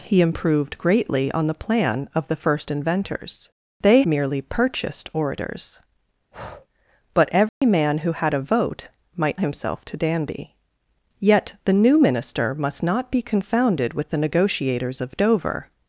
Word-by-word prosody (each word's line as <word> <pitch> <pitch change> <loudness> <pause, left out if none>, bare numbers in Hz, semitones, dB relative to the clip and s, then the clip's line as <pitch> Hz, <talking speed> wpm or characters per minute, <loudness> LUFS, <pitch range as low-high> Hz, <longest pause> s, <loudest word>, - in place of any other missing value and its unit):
He 195 -4 +4
improved 160 -3 0
greatly 170 - +1
on 160 -1 -1
the 155 - -1
plan 165 - -1
of 160 -3 -1
the 160 - -1
first 150 -1 -1
inventors. 165 +7 -3 0.3
They 225 +6 +8
merely 145 -2 0
purchased 240 - -2
orators: 155 -3 -5 1.3
but - - +4
every 215 +8 +2
man 155 -9 +3
who 165 +1 -2
had 155 -2 -1
a 140 - +1
vote, 215 - -2 0.3
might 155 +3 -1
himself 150 -7 -4
to - - -10
Danby. 160 -2 -4 0.6
Yet 210 -1 +4
the 195 - +2
new 245 +10 +6
minister 125 - +1
must 140 0 -4
not 240 +9 -1
be 250 -2 0
confounded 210 - 0
with 150 - -5
the 160 - -3
negotiators 135 -6 0
of 125 +1 -7
Dover. 210 0 0
160 Hz, 145 wpm, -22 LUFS, 145-205 Hz, 1.3 s, They